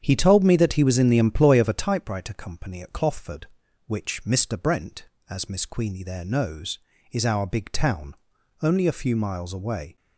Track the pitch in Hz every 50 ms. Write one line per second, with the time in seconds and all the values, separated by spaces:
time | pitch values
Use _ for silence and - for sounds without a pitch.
0 | - - 135 - - 185 202 208 185 190 180 156 170 160 - 151 147 131 120 123
1 | 131 123 117 113 113 110 - - 151 143 135 120 113 113 104 - - 202 196 180
2 | _ - 98 95 - - 101 - - 202 170 - - 95 92 90 87 - - -
3 | 160 156 - - - - 78 - - - - _ _ _ _ _ _ - 110 101
4 | - - - - - 101 123 - - - 110 87 - 151 170 - - - - -
5 | - - _ _ _ _ 92 92 - - 95 92 - - - - 117 104 95 92
6 | 92 92 92 90 85 92 113 143 127 82 76 76 - - - - _ _ _ _
7 | _ _ - 117 107 120 107 101 101 92 - 113 - - - - - 143 104 76
8 | 73 71 - _ _ _ _ _ _ _ _ _ 160 156 175 190 185 170 - -
9 | - 127 117 113 107 101 95 87 90 90 95 95 95 113 113 90 73 82 - _
10 | _ _ _